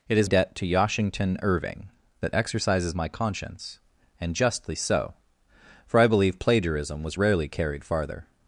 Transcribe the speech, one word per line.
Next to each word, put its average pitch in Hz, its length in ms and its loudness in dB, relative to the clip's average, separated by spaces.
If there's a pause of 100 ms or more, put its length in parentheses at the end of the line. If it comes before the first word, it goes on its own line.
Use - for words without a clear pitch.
It 110 100 2
is 104 120 2
debt 92 320 2
to 98 100 -4
Yashington 95 760 0
Irving 92 480 -2 (320)
that - 120 -4
exercises 95 600 0
my 82 140 -4
conscience, - 720 -8 (400)
and 85 140 -4
justly 120 420 -2
so, - 380 -2 (720)
for 117 140 2
I 117 80 8
believe 98 320 4
plagiarism 78 640 0
was 80 160 -6
rarely 95 300 2
carried 73 360 -4
farther. 78 440 -4 (200)